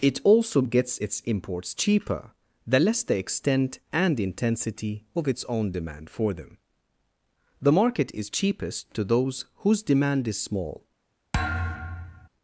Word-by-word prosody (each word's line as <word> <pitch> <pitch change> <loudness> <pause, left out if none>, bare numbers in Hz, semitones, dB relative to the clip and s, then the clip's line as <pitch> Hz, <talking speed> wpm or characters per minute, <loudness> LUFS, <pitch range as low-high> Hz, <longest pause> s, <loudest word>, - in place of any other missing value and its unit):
It 140 -1 +3
also 220 -8 +6
gets 125 0 +1
its 105 -1 -3
imports 95 -5 -4
cheaper, 205 0 0 0.3
the 130 +3 +4
less 225 - +3
the - - +1
extent 135 +7 0
and 160 -5 +2
intensity 110 +1 -3
of 170 -4 -2
its 130 -1 0
own 110 -5 -2
demand 80 -4 -8
for 110 -3 -1
them. 80 -3 -16 1.0
The 140 +1 +5
market 190 - +3
is 105 -1 -6
cheapest 195 - -2
to 105 - -1
those 125 +4 0
whose 210 +1 +2
demand 140 - +2
is 105 - -2
small. 95 -4 -5
125 Hz, 135 wpm, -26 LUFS, 105-145 Hz, 1.0 s, also